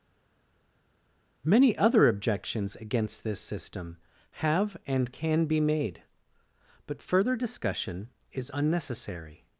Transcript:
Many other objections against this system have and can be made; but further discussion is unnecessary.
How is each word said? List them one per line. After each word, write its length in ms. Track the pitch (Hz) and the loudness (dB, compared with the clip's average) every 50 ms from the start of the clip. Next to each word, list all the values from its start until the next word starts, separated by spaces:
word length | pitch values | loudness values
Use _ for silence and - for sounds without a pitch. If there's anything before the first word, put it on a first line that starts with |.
| _ _ _ _ _ _ _ _ _ _ _ _ _ _ _ _ _ _ _ _ _ _ _ _ _ _ _ _ - | _ _ _ _ _ _ _ _ _ _ _ _ _ _ _ _ _ _ _ _ _ _ _ _ _ _ _ _ 0
Many 300 | 147 190 247 277 254 - | 4 6 6 6 6 4
other 320 | - 165 233 240 226 151 123 | 4 2 4 6 6 6 6
objections 680 | 104 101 - 117 104 - - - - 113 101 98 - | 4 2 0 0 -2 0 -4 -4 -4 -2 -2 -4 -6
against 460 | - 117 107 - 117 107 104 - - - | -8 -6 -2 0 0 0 -2 -4 -6 -4
this 160 | 110 104 - | -4 -4 -4
system 600 | - - 104 95 - - - 98 85 85 82 - _ _ _ _ _ _ _ - | -4 -6 -6 -6 -8 -8 -8 -8 -8 -8 -12 -14 _ _ _ _ _ _ _ -4
have 380 | - 151 151 180 214 202 - - _ | -2 0 0 0 0 -2 -4 -10 _
and 260 | - 135 131 127 127 | -2 0 0 0 0
can 360 | - - 156 160 156 160 165 | -4 -4 -2 0 2 2 2
be 120 | 147 156 156 | 2 2 2
made; 440 | 151 151 156 156 135 98 85 - - _ _ _ _ _ _ _ _ _ _ _ _ _ - - _ | 2 2 2 0 -2 -4 -4 -8 -20 _ _ _ _ _ _ _ _ _ _ _ _ _ -20 -20 _
but 160 | - 147 131 | -8 -8 -8
further 320 | - - 180 185 196 247 254 | -4 2 2 2 4 2 0
discussion 760 | 226 254 233 - - - 101 90 - - 107 87 90 104 123 _ _ _ _ | 0 -2 -4 -4 -2 -2 -2 -2 -2 -4 -4 -4 -6 -8 -10 _ _ _ _
is 220 | - 135 127 - | -8 -6 -6 -4
unnecessary. 920 | - 143 147 151 165 175 - - 156 - - - 92 85 80 78 76 - _ _ _ | -2 0 0 2 0 0 -2 -4 -6 -6 -6 -6 -8 -8 -10 -12 -16 -20 _ _ _